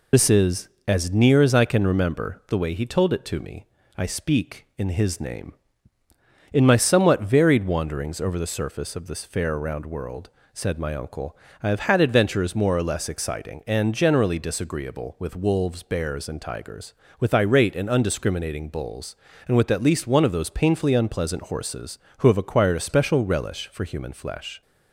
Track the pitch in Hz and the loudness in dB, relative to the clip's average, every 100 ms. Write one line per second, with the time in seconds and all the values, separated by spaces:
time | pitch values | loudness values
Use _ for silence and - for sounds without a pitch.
0 | _ 131 - 104 92 90 - _ - 95 | _ 4 6 4 4 0 -10 _ -2 0
1 | 87 104 123 139 139 123 117 110 98 95 | 0 4 6 6 6 4 4 2 2 2
2 | 90 76 52 - _ 101 85 82 120 - | 0 -2 -8 -10 _ -2 -2 -4 -2 0
3 | 185 131 - 82 - - _ _ _ - | 0 0 -4 -8 -8 -16 _ _ _ -8
4 | 95 - - 143 87 - _ - 98 85 | -6 -4 0 0 0 -14 _ -6 -4 0
5 | 104 85 71 57 50 _ _ _ _ _ | 0 -2 -8 -10 -14 _ _ _ _ _
6 | _ _ _ _ _ 147 131 120 - 185 | _ _ _ _ _ 4 6 6 4 4
7 | 185 147 101 135 165 131 92 85 78 73 | 6 2 2 4 6 4 2 -2 -2 -4
8 | 73 80 92 87 82 - 73 - 73 87 | -6 -4 -4 -4 -6 -6 -6 -6 -10 -10
9 | 87 78 - 98 82 76 78 76 76 80 | -10 -12 -6 -4 -2 -2 -4 -6 -8 -10
10 | 62 64 - _ _ - 101 80 78 73 | -10 -12 -16 _ _ -6 -6 -4 -4 -6
11 | 62 - 67 _ - - 104 104 - 190 | -8 -10 -10 _ -20 -6 -4 -2 0 2
12 | 147 117 101 104 87 110 101 87 85 80 | 4 4 2 0 -2 0 0 0 -2 -4
13 | - 78 - 58 - - - 110 107 110 | -8 -8 -8 -8 -10 -14 -4 0 0 2
14 | 170 147 101 85 82 - 85 78 65 65 | 2 4 2 0 -4 -6 -6 -8 -8 -10
15 | 62 - 87 90 101 98 92 87 - 87 | -12 -8 -10 -4 0 0 0 -6 -6 -4
16 | 80 71 76 78 - 57 - 53 - _ | -2 -6 -8 -10 -8 -10 -12 -16 -18 _
17 | _ _ 120 117 101 135 107 87 101 123 | _ _ 0 2 4 4 4 0 0 0
18 | 107 - 110 87 80 76 78 80 62 58 | 0 0 -2 -2 -4 -6 -8 -8 -8 -10
19 | - - _ - - 120 113 101 131 170 | -16 -20 _ -18 0 2 4 2 2 0
20 | - 139 147 85 76 - 156 160 147 123 | 2 2 2 0 -4 0 0 2 2 2
21 | 113 - 82 90 - 90 - 62 60 - | 0 -2 -4 -6 -6 -8 -8 -12 -14 -18
22 | _ _ 131 101 - 123 98 82 - 143 | _ _ 4 4 0 2 2 2 0 -2
23 | 135 147 101 80 53 - - - 92 78 | 2 -2 0 -2 -2 -10 -14 -10 -8 -8
24 | 64 - - 50 - - _ _ _ | -10 -10 -10 -10 -14 -18 _ _ _